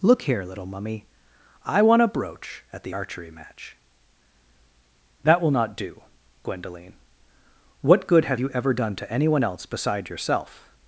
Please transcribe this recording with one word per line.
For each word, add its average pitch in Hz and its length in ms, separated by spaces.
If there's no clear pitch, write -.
"Look 240 220
here, 113 200
little 92 220
mummy. 104 420
I 147 180
won 226 200
a 233 60
brooch - 680
at 95 100
the 92 120
archery 92 380
match." - 460
"That 170 180
will 160 100
not 113 260
do, 90 280
Gwendoline. 90 500
What 175 260
good 165 180
have 120 160
you 131 120
ever 127 240
done 110 220
to - 160
anyone 147 320
else 92 220
beside 104 420
yourself?" - 600